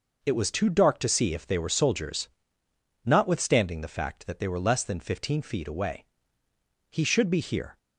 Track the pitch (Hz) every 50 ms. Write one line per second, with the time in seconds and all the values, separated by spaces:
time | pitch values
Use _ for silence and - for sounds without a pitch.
0 | _ _ _ _ _ 147 123 117 104 - - - 214 220 165 190 190 151 - -
1 | - 120 - - 123 90 76 78 - - 98 87 82 85 - - 151 135 101 -
2 | 80 71 71 - - _ _ _ _ _ _ _ _ _ _ _ _ _ _ _
3 | _ 117 143 190 - 185 175 - - - 147 120 101 87 87 80 78 78 - -
4 | 78 69 - _ - - 85 _ 101 95 90 87 90 107 127 127 - - 98 85
5 | - - 92 - - - 147 151 - - - 92 73 - 78 85 98 87 - -
6 | _ _ _ _ _ _ _ _ _ _ _ _ _ _ _ _ _ _ - -
7 | 156 - - 220 240 175 180 170 - - 117 87 - - - _ _ _ _